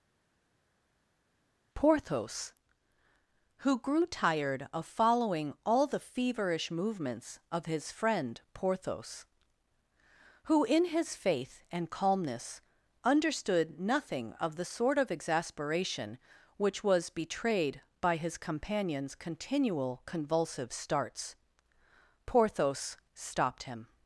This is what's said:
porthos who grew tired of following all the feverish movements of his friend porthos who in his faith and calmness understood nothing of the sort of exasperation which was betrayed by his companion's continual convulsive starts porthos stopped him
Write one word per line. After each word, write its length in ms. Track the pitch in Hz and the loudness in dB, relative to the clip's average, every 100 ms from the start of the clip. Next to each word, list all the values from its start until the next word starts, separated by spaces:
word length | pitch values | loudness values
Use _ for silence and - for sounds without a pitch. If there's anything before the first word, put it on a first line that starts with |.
| _ _ _ _ _ _ _ _ _ _ _ _ _ _ _ _ _ | _ _ _ _ _ _ _ _ _ _ _ _ _ _ _ _ _
porthos 760 | - 294 302 - 131 104 - - _ _ _ _ _ _ _ _ _ _ _ | 4 6 4 2 -4 -4 -8 -12 _ _ _ _ _ _ _ _ _ _ _
who 200 | 269 254 | 0 2
grew 280 | - 302 359 | 2 0 0
tired 640 | - 180 160 139 135 139 | 0 0 2 0 -2 -6
of 140 | 165 - | -8 -8
following 680 | - 226 240 233 165 151 - | 2 4 4 2 0 -4 -6
all 220 | 208 240 285 | 2 2 2
the 120 | 196 | -2
feverish 720 | - - 247 233 190 165 - | -4 -2 0 0 0 0 -2
movements 680 | 165 208 202 139 110 - - _ | -2 -2 -2 -4 -6 -12 -18 _
of 160 | 170 160 | -6 -2
his 240 | 160 - | -4 -4
friend 500 | - 220 208 127 113 _ | -2 0 0 -2 -8 _
porthos 720 | - 190 185 - 92 - - - _ _ _ _ _ _ _ _ _ - _ | -4 -2 -2 -4 -6 -8 -16 -18 _ _ _ _ _ _ _ _ _ -20 _
who 200 | - 302 | 2 4
in 220 | 285 311 349 | 6 4 4
his 280 | 311 320 | 2 -2
faith 480 | - 196 139 127 - _ | -2 0 0 -4 -14 _
and 200 | 175 165 | -6 -6
calmness 680 | - 196 190 156 117 - - _ _ _ _ | 0 2 2 0 -4 -10 -16 _ _ _ _
understood 760 | 233 294 320 - - 175 160 156 | 2 4 2 -2 2 2 2 -2
nothing 520 | 190 285 - 147 110 | -2 -2 -2 -6 -6
of 220 | - 165 156 | -4 -4 -4
the 80 | |
sort 340 | - - 240 285 | -8 0 2 2
of 120 | 247 | 0
exasperation 1080 | 165 - 160 - - 147 165 185 - 107 113 _ - _ - | -2 0 0 0 -6 -2 0 -2 -4 -8 -10 _ -20 _ -2
which 280 | 202 - | 0 0
was 260 | 208 180 170 | 2 2 2
betrayed 680 | - 160 - 233 208 147 135 _ _ | -6 -6 -4 0 2 0 -2 _ _
by 160 | 175 165 | 0 0
his 200 | 165 - | -2 -6
companion's 800 | - 151 - 208 190 139 139 | -6 -6 -4 -2 -2 -4 -6
continual 880 | - 175 160 - 285 254 160 127 123 - | -8 -10 -8 -2 0 2 0 -2 -4 -6
convulsive 680 | 170 147 160 165 - 123 | -6 0 0 0 -4 -8
starts 640 | - - 151 117 - - - _ _ _ _ _ _ _ _ | -8 -2 -2 -2 -6 -14 -14 _ _ _ _ _ _ _ _
porthos 720 | - 247 220 - 143 135 - - _ | 2 4 4 4 0 0 -8 -12 _
stopped 480 | - - - 135 - | -16 -8 0 0 0
him 240 | - 113 117 _ | -12 -12 -14 _